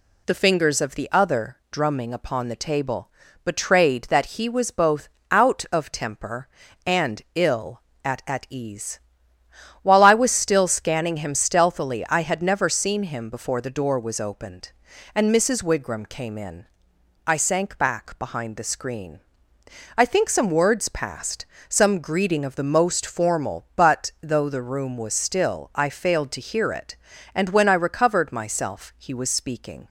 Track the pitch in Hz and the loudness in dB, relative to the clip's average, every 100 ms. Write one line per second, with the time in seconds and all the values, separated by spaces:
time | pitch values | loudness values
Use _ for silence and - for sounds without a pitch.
0 | _ _ - 180 196 180 156 139 139 - | _ _ -4 2 4 4 2 2 -2 -4
1 | 135 180 196 127 110 - _ - 151 139 | 0 2 2 0 -4 -12 _ -2 -2 -2
2 | 117 120 - 131 120 113 - 147 135 104 | -6 -8 -6 -6 -6 -8 -2 -2 -2 -6
3 | - _ - _ - - - 185 165 123 | -8 _ -20 _ -6 -6 2 6 6 2
4 | - 147 - - 226 247 240 - 165 147 | 2 0 0 -6 -4 -2 -4 0 0 0
5 | - _ _ 190 254 - - 165 139 - | -6 _ _ 4 4 2 -4 -4 -4 -8
6 | 117 107 104 117 - _ - _ - 180 | -8 -8 -10 -10 -12 _ -20 _ -2 0
7 | 147 107 _ - 170 117 90 117 _ _ | 0 -6 _ 0 0 0 -6 -16 _ _
8 | 139 131 - 131 - 131 113 101 - - | -6 -6 -6 -8 -8 -12 -12 -12 -12 -14
9 | _ _ _ _ _ - - - 190 196 | _ _ _ _ _ -20 -20 -4 6 10
10 | 202 220 254 - - 196 180 - - 160 | 10 8 4 0 2 4 4 0 0 0
11 | 170 160 151 143 - 175 175 - 139 117 | -2 -4 -4 -2 2 4 4 2 -6 -6
12 | - 165 156 160 175 196 175 - 196 208 | -2 -2 0 -2 0 0 0 0 -2 -2
13 | 190 135 113 120 - 123 127 127 139 131 | -4 -8 -8 -10 -4 -4 -4 -4 -2 -2
14 | 113 110 104 101 104 90 - _ _ - | -4 -6 -6 -8 -14 -16 -20 _ _ -20
15 | - 214 214 226 - 247 175 160 131 110 | -6 0 2 2 2 -2 0 -2 -2 -8
16 | 104 - 120 107 98 85 - _ _ _ | -8 -10 -10 -8 -10 -12 -20 _ _ _
17 | _ _ - 156 - 185 196 - 135 113 | _ _ -4 -2 0 -2 -4 -2 -2 -2
18 | - - 123 123 113 107 - - 131 117 | -12 -12 -8 -6 -8 -8 -10 -8 -8 -8
19 | 90 78 _ _ _ _ - - - - | -12 -16 _ _ _ _ -20 -20 -8 0
20 | 247 392 440 - 220 160 185 226 - - | 2 4 2 2 2 4 2 2 -4 -6
21 | 110 76 - - - - - - 208 196 | -8 -8 -10 -10 -14 -20 -6 2 4 2
22 | 147 165 196 156 139 139 139 156 175 - | -2 -2 0 -2 -4 -4 2 2 2 0
23 | - - 175 165 123 85 _ - 165 147 | -6 0 0 2 -2 -6 _ 4 4 4
24 | - _ 151 151 147 135 123 135 135 123 | -4 _ -2 0 0 -4 -6 -6 -6 -6
25 | 110 - - 185 151 85 69 - 143 - | -6 -4 -2 0 0 -2 -8 -4 -4 -2
26 | 180 170 139 - - 220 180 87 - - | 0 0 -2 -10 -6 -4 -2 -4 -10 -20
27 | _ - - - 190 208 202 180 170 - | _ -20 -10 -4 2 4 4 4 2 2
28 | 247 196 156 120 110 - 110 98 - _ | 2 4 0 -4 -6 -4 -6 -6 -16 _
29 | - 123 127 - - 120 - 71 - | -10 -6 -4 -4 -6 -10 -12 -16 -18